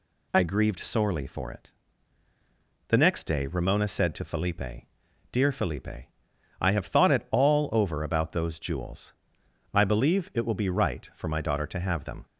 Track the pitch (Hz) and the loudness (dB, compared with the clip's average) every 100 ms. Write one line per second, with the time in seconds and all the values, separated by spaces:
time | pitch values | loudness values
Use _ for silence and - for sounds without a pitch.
0 | _ _ _ 185 87 101 107 92 - 113 | _ _ _ 2 4 4 2 2 -2 0
1 | 104 82 67 - 60 57 - _ _ _ | 2 0 -4 -6 -8 -10 -18 _ _ _
2 | _ _ _ _ _ _ _ _ _ 117 | _ _ _ _ _ _ _ _ _ 4
3 | 165 - - 73 69 87 90 101 104 - | 4 0 -2 -2 0 0 0 2 0 0
4 | 87 - 92 78 90 82 64 58 _ _ | 0 -2 -6 -2 -2 -4 -8 -10 _ _
5 | _ _ _ 120 139 131 92 73 - 55 | _ _ _ 0 0 0 -4 -4 -8 -12
6 | - _ _ _ _ _ 92 104 - 139 | -14 _ _ _ _ _ 0 0 0 2
7 | 175 135 - 117 143 147 151 113 95 76 | 4 2 0 2 4 2 2 0 0 -2
8 | 76 80 80 87 82 78 - 73 57 - | 0 0 0 -2 -2 -4 -6 -4 -6 -10
9 | - _ _ _ _ _ _ 101 101 107 | -14 _ _ _ _ _ _ 0 2 2
10 | 139 190 - 120 120 104 98 90 90 65 | 2 0 -2 -4 -2 0 0 2 0 -2
11 | - - 82 78 78 73 76 87 90 82 | -12 -8 -4 -2 0 -2 -2 -4 -2 -2
12 | 73 57 - | -4 -12 -14